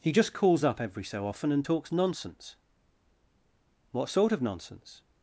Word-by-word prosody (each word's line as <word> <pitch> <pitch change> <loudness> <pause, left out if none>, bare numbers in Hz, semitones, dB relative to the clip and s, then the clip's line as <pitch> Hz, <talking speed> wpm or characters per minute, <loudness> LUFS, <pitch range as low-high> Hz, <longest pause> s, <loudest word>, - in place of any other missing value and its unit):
He 160 - +1
just 225 +5 +4
calls 175 -6 +4
up 150 - +2
every 105 -3 -6
so 100 +1 -6
often 100 +9 -2
and 145 -1 +2
talks 155 +1 -2
nonsense." 165 - -3 1.4
"What - - -3
sort 210 +4 +3
of 215 - 0
nonsense?" 100 -8 -8
150 Hz, 160 wpm, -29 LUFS, -, 1.4 s, just